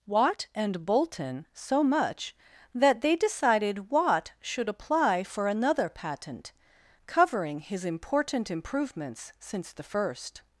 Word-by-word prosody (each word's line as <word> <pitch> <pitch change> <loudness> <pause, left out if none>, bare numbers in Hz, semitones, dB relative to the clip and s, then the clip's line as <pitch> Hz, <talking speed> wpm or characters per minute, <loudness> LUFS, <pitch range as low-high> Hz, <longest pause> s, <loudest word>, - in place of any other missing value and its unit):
Watt 230 - +3
and 200 -6 -3
Boulton 200 - 0
so 275 +3 +1
much 290 +2 +1 0.4
that 260 -2 +5
they 310 +3 +4
decided 215 - +2
Watt 310 +4 +3
should 240 -4 -3
apply 210 - +2
for 200 +1 -3
another 240 +10 +1
patent, - - -10 0.5
covering 205 - +2
his 185 +4 -7
important 235 - -1
improvements 165 - -6
since 180 -6 -8
the 150 - -13
first. 195 -6 -4
215 Hz, 120 wpm, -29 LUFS, 180-280 Hz, 0.5 s, that